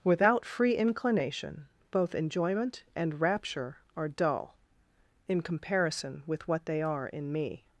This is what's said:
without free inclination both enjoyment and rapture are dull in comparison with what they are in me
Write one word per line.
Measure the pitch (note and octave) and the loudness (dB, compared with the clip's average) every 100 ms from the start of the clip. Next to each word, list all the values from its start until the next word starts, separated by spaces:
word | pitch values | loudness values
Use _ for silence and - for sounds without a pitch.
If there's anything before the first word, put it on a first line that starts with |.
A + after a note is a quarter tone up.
without | F#3 F3 G3+ A#3+ | 4 6 6 4
free | - - B3 A#3 | 0 0 2 4
inclination | A3+ A3+ B3 G#3 C#3 - - D3+ C#3+ _ _ | 2 2 2 2 0 -4 -10 -12 -16 _ _
both | F#3+ F3 | 0 0
enjoyment | - D#3 F3+ E3+ G3 B3 - _ | 0 -2 0 0 0 -2 -6 _
and | - E3 D3 | -4 -2 2
rapture | D#3+ G#3 - D3 B2 - _ | 2 2 -4 -8 -8 -10 _
are | - D#3 | -6 -6
dull | C#3+ D#3+ C3 - _ _ _ _ _ _ _ - | 0 2 2 -4 _ _ _ _ _ _ _ -2
in | F#3 | -2
comparison | E3 D#3+ - F#3+ E3+ - C#3 C#3+ | 0 -6 0 2 2 0 -8 -10
with | D#3 D#3 - | -6 -6 -2
what | D#3+ | -2
they | - D#3 | 0 -2
are | D#3 D3 C3 | 0 -2 -4
in | D3+ C#3+ | -6 -4
me | D3+ C#3 - _ _ | -2 -4 -6 _ _